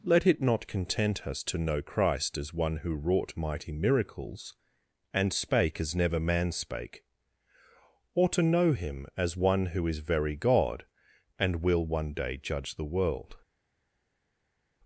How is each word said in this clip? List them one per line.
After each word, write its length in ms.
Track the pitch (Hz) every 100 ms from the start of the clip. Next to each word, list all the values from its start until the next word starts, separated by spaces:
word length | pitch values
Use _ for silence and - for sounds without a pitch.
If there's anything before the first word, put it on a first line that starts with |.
Let 220 | 180 170
it 160 | 185 156
not 240 | 131 113
content 600 | - 101 90 - 107 101 -
us 160 | 67
to 160 | - 82
know 240 | 80 76
Christ 520 | - - 92 69 -
as 200 | 78 69
one 220 | 82 80 78
who 180 | 85
wrought 420 | 76 78 92 - -
mighty 340 | 78 73 -
miracles, 840 | 76 101 131 - - 58 - - _ _ _ _ _ _
and 180 | 98 98
spake 480 | - - 127 82 -
as 140 | 78
never 260 | 87 87 82
man 320 | 82 87 87
spake; 520 | - - 60 60 - _ _ _ _ _ _ _ - _ _ _
or 120 | 170 180
to 120 | -
know 320 | 165 170 175
Him 360 | 107 80 69 69 -
as 180 | 87 87
One 300 | 92 95 92
who 200 | 90 85
is 100 | 78
very 380 | 76 80 76 76
God, 500 | 120 120 65 57 - _ _ _ _ _
and 240 | 95 85
will 240 | 90 85 82
one 280 | 78 78
day 240 | 73 64 67
judge 380 | - 73 67 -
the 100 | 76
world. 500 | 90 87 67 - - _ _ _ _ _ _ _ _ _ _ _ _ _ _